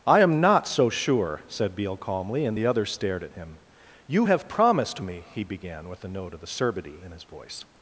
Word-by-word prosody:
"I 210 - +8
am 165 -5 +5
not 205 +4 +6
so 120 - +3
sure," 75 -7 0
said 95 -3 -4
Beale 100 -1 -5
calmly, 100 +11 -4
and 110 -4 -2
the 110 +2 -1
other 115 -4 +2
stared 100 -3 -4
at - - -13
him. 80 -4 -16 0.5
"You 210 - +2
have 185 -2 +2
promised 230 - +2
me," 90 -2 -10
he 105 - -6
began, 90 -4 -12
with 90 - -15
a - - -10
note 95 -1 -10
of - - -17
acerbity - - -5
in 90 - -16
his 85 +1 -17
voice. 85 - -14
100 Hz, 215 wpm, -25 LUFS, 90-145 Hz, 0.5 s, I